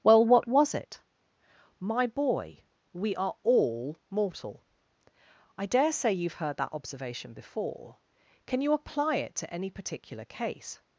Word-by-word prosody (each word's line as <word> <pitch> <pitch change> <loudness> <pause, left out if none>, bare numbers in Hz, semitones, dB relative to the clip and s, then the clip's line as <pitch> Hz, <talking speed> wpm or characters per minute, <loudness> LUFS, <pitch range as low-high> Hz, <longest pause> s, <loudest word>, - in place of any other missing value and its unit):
'Well, 225 +1 +10
what 245 +1 +7
was 285 +4 +5
it?' - - -7 0.8
'My 225 +6 +1
boy, 255 +3 -1 0.4
we 200 +3 -2
are 190 +1 -2
all 145 - +2
mortal. 200 -2 -3 1.0
I 200 - -3
dare 270 +9 +4
say 235 -7 +2
you've 175 -3 -2
heard 150 -4 -4
that - - -3
observation 125 -4 -8
before; 215 - -8 0.5
can 255 +1 -1
you 295 +1 +2
apply 300 0 +1
it - - -3
to - - -5
any 190 +3 -4
particular 195 - -9
case? - - -7
210 Hz, 140 wpm, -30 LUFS, 175-255 Hz, 1.0 s, Well